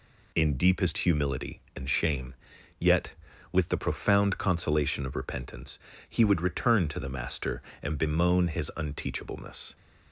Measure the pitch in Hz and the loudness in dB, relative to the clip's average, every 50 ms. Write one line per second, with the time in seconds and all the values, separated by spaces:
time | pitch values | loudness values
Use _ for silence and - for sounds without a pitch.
0 | _ _ - - - _ _ 82 78 76 71 67 87 92 90 - 98 85 - - | _ _ -20 -20 -20 _ _ 2 2 2 2 4 4 4 4 4 2 0 0 0
1 | - 90 80 73 73 69 67 65 69 67 67 - _ _ _ - 65 - - - | 2 2 2 2 2 0 -2 -4 -6 -8 -10 -12 _ _ _ -8 -4 -4 -2 -2
2 | - 80 73 65 65 62 64 _ _ - - - - _ _ _ 85 87 90 82 | -2 -2 -2 -4 -6 -10 -12 _ _ -20 -20 -20 -20 _ _ _ 4 4 4 4
3 | - - - - - - - - - - - 92 85 - 90 78 - 82 76 - | 0 -6 -16 -16 -20 -20 -20 -20 -16 0 0 0 2 2 -2 0 0 -2 -2 0
4 | - - 101 101 101 101 95 - - 101 87 80 - 80 76 78 73 69 - - | 2 2 4 4 4 2 0 0 0 0 2 2 2 2 2 2 2 0 -2 -2
5 | 69 65 64 65 65 - 67 65 64 - - 58 64 - - - - - - - | -4 -4 -4 -4 -4 -4 -6 -6 -6 -8 -10 -10 -8 -8 -8 -10 -12 -20 -20 -20
6 | - _ - - 113 101 98 85 87 92 - - - 123 117 104 85 73 - - | -20 _ 2 2 4 4 4 2 2 -2 -2 0 0 2 4 4 2 0 0 -2
7 | 69 67 65 64 60 62 - - - 67 60 57 - - - - - 76 78 71 | -4 -4 -4 -4 -4 -4 -6 -4 -2 -4 -4 -4 -8 -16 -18 -8 -4 -4 -2 0
8 | 80 76 76 82 87 87 90 92 90 85 78 82 76 - - - 80 73 69 - | 0 0 2 2 4 4 4 4 2 2 0 -2 -2 -2 -4 -4 -4 -4 -4 -4
9 | - - - - - - 62 - 50 - - - - - - _ _ - _ _ | -6 -4 -6 -6 -8 -8 -8 -8 -8 -10 -8 -8 -8 -8 -10 _ _ -20 _ _
10 | _ _ | _ _